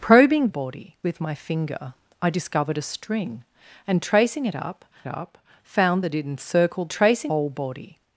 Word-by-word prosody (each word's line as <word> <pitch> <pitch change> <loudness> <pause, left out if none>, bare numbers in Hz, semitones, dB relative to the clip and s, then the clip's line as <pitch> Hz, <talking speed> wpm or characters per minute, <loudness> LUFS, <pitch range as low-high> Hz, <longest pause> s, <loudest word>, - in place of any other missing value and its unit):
Probing 270 +5 +8
body 140 - -7
with 175 0 -3
my 155 -2 -4
finger, 155 -4 -6 0.3
I 175 - +2
discovered 155 -3 -2
a 150 - -3
string, 180 - -6 0.4
and 185 -3 +1
tracing 235 +7 +3
it 220 - -2
up - - -9 0.2
up, - - -10 0.2
found 185 -2 +2
that 170 -4 -3
it 155 -2 -3
encircled 175 +5 0
tracing 220 -4 +3
whole 150 -1 0
body. 135 -2 -9
175 Hz, 155 wpm, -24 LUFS, 150-210 Hz, 0.4 s, Probing